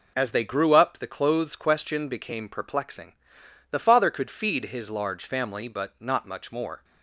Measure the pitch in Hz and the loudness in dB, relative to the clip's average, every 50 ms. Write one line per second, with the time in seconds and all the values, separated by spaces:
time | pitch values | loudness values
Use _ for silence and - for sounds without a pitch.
0 | _ _ _ 131 135 120 107 123 113 - 123 143 165 156 151 151 170 - - - | _ _ _ -2 -2 2 0 -2 -2 0 2 2 6 8 8 8 8 6 2 -12
1 | 127 - - - 143 147 160 160 160 151 - - - 156 156 151 - - 156 151 | -12 -12 -2 0 2 2 2 2 0 -4 -8 -4 0 0 0 2 0 -6 -4 -4
2 | 151 139 127 113 - - 120 113 110 101 - - 104 - - 139 139 - - - | -4 -6 -8 -8 -8 -8 -8 -8 -8 -8 -8 -10 -8 -4 -6 -6 -6 -6 -14 -16
3 | 87 92 _ _ _ _ - - - - - _ _ _ - 139 - 226 233 247 | -16 -18 _ _ _ _ -20 -20 -20 -20 -20 _ _ _ -8 0 6 6 6 6
4 | 202 170 - - 131 - - - 214 214 175 131 110 104 120 123 110 104 107 104 | 6 2 0 -2 -6 -6 -6 -6 -6 -4 -4 -4 -6 -6 -8 -8 -8 -6 -4 -4
5 | 104 98 92 90 - - 131 131 127 107 98 104 110 123 107 98 98 - _ _ | -4 -4 -4 -6 -8 -6 -2 -2 -2 -2 -4 -8 -8 -8 -6 -6 -8 -8 _ _
6 | 110 123 131 123 - 101 92 92 - - 117 120 117 85 80 - _ _ _ _ | -4 -4 -4 -4 -4 -6 -12 -12 -10 -10 -8 -6 -6 -6 -8 -12 _ _ _ _